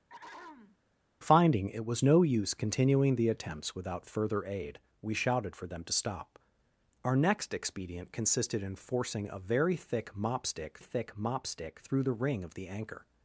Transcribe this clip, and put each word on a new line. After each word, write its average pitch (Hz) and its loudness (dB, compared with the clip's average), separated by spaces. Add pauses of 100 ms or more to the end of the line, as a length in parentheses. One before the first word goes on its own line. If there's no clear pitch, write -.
(1200)
Finding 156 6
it 110 -6
was 117 0
no 156 8
use 117 2
continuing 135 2
the 113 2
attempts 87 -4
without 90 -6
further 104 -2
aid, 92 -8 (220)
we 107 -4
shouted 117 0
for 90 -10
them 85 -8
to - -6
stop. - -4 (680)
Our 127 2
next 180 2
expedient 90 -8
consisted 110 0
in 98 -4
forcing 113 -4
a 98 -8
very 127 2
thick - -6
mop 113 -2
stick - -8
thick - -6
mop 117 -2
stick - -10
through 135 0
the 127 0
ring 113 -2
of 82 -10
the 92 -10
anchor. 104 -10 (180)